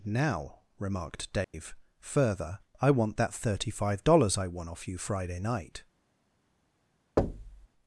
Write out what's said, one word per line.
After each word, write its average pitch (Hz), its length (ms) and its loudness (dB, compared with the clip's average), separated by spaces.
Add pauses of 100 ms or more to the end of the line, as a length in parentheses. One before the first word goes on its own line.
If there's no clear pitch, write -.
"Now," 104 580 -2 (180)
remarked 95 520 -6
Dave, - 440 -4 (240)
further, 104 600 0 (180)
"I 139 100 6
want 113 280 4
that - 180 2
thirty 107 380 -2
five 104 320 -2
dollars 143 340 6
I 95 80 -2
won 87 220 -8
off - 180 -12
you 92 100 -8
Friday 90 440 -4
night." 104 420 -4 (2000)